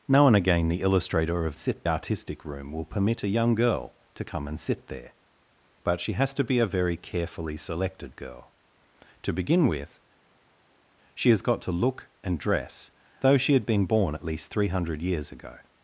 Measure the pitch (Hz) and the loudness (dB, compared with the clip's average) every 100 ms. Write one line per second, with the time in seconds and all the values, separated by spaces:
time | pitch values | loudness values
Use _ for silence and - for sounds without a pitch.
0 | - 135 143 104 90 85 82 85 95 95 | 4 6 8 6 6 4 2 2 4 4
1 | - 87 80 85 80 76 - 110 - 80 | 4 0 0 0 -2 -2 -4 -2 -2 -2
2 | - 107 - 76 78 71 69 78 78 - | -2 -6 -4 -10 -8 -10 -8 -8 -6 0
3 | 101 113 101 110 117 110 120 78 60 _ | 0 0 -2 0 2 2 2 0 -6 _
4 | _ - - 82 73 78 - 120 - 65 | _ -12 -8 -6 -6 -4 -4 -4 -6 -14
5 | 60 _ _ _ _ _ _ _ - 87 | -14 _ _ _ _ _ _ _ -2 -2
6 | - 90 131 - 123 123 107 92 87 85 | -2 -2 -2 -2 0 2 2 2 0 -2
7 | - 90 82 - 82 76 - 85 92 - | -6 -4 -4 -6 -8 -6 -6 -4 -4 -6
8 | 69 - 67 62 - _ _ _ _ _ | -16 -12 -14 -14 -20 _ _ _ _ _
9 | - _ - 85 87 175 131 73 73 - | -20 _ -4 -4 0 2 2 0 -6 -16
10 | _ _ _ _ _ _ _ _ _ _ | _ _ _ _ _ _ _ _ _ _
11 | _ - 123 113 - 98 - 85 123 131 | _ 0 4 4 2 -2 -2 0 -2 -2
12 | - _ 95 85 104 87 65 - - _ | -20 _ -4 -2 0 -2 -2 -12 -12 _
13 | _ _ 131 139 139 135 110 107 92 110 | _ _ 2 4 4 2 2 0 2 2
14 | 87 76 82 80 - 107 101 92 85 76 | 2 -2 -4 -6 -4 -2 0 0 -2 -2
15 | 87 85 73 - 60 60 _ _ | -2 -2 -4 -12 -16 -18 _ _